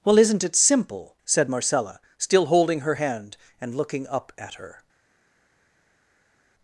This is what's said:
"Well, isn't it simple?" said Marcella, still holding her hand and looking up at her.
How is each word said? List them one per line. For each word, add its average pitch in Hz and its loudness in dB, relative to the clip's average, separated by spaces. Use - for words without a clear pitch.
"Well, 208 4
isn't 214 4
it 175 -6
simple?" 139 0
said 139 0
Marcella, 123 -4
still 185 2
holding 165 2
her 147 -4
hand 117 -6
and 120 -10
looking 135 -6
up 135 -8
at 101 -14
her. 90 -20